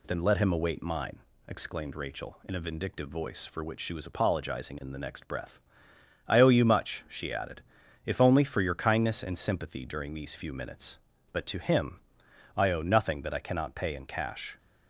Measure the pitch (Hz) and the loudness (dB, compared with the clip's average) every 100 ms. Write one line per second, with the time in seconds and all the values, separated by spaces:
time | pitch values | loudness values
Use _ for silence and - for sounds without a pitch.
0 | - 87 90 92 98 85 82 78 85 80 | -2 0 2 4 4 2 0 -2 -4 -4
1 | 69 - _ _ - 80 - 82 76 71 | -6 -10 _ _ -10 -4 -4 -4 -6 -8
2 | 71 - - - - 92 82 80 92 - | -8 -8 -12 -12 -8 -6 -6 -4 -6 -6
3 | 71 80 73 - - - 80 69 - 80 | -8 -6 -6 -6 -6 -6 -8 -8 -8 -8
4 | 76 - 110 82 71 64 - 71 67 69 | -10 0 2 2 -2 -6 -6 -10 -10 -8
5 | 67 - - - - - _ _ - - | -8 -10 -8 -10 -10 -20 _ _ -20 -20
6 | _ _ - 117 131 123 117 107 - - | _ _ 2 8 8 8 6 4 2 -10
7 | - - 71 55 53 - - _ _ _ | -10 -10 -6 -6 -8 -12 -20 _ _ _
8 | - - 127 135 143 - 90 87 113 110 | -4 6 8 8 4 2 0 2 4 4
9 | 113 110 - 92 - 92 78 - 65 76 | 2 0 -2 -2 0 -2 -4 -10 -8 -8
10 | 71 78 71 - 80 65 64 - - - | -6 -8 -6 -6 -6 -8 -10 -6 -8 -8
11 | _ _ _ 87 - 92 - 151 73 - | _ _ _ -4 -2 -4 2 2 0 -10
12 | _ _ _ - - - 98 85 85 110 | _ _ _ -20 -8 0 2 2 4 4
13 | - 73 73 73 - 87 78 - 87 69 | 4 -4 -4 -6 -4 -4 -4 -4 -6 -6
14 | 65 - 73 - - - _ _ | -8 -6 -6 -6 -12 -14 _ _